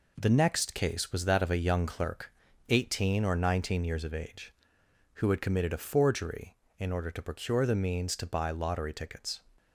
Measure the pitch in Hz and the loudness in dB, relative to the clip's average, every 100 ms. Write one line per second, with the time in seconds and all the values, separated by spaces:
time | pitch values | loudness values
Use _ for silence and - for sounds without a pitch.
0 | _ - 107 123 165 - - - 85 85 | _ -2 4 6 4 2 -4 -2 -2 -2
1 | - 92 90 95 90 87 87 90 85 - | -4 -2 2 2 4 2 4 4 2 -2
2 | 82 82 - _ _ _ - 117 - - | -4 -4 -16 _ _ _ 0 0 2 -2
3 | 98 101 104 87 90 92 90 90 87 80 | 0 2 2 2 2 2 0 -2 -2 -4
4 | 80 80 78 - - _ _ _ _ _ | -4 -6 -10 -14 -20 _ _ _ _ _
5 | _ - 107 95 - 92 87 82 - 143 | _ -2 0 2 2 0 0 -4 0 2
6 | 143 - 82 - - _ _ _ 95 87 | 4 2 -4 -8 -12 _ _ _ -4 -2
7 | 82 - - 80 - 120 127 104 92 90 | -4 -8 -10 -8 -2 0 2 2 0 0
8 | 90 - 87 82 80 82 82 85 78 - | -2 -6 -4 -2 -2 -2 -2 -2 -6 -8
9 | 80 - - - _ _ _ | -12 -10 -10 -12 _ _ _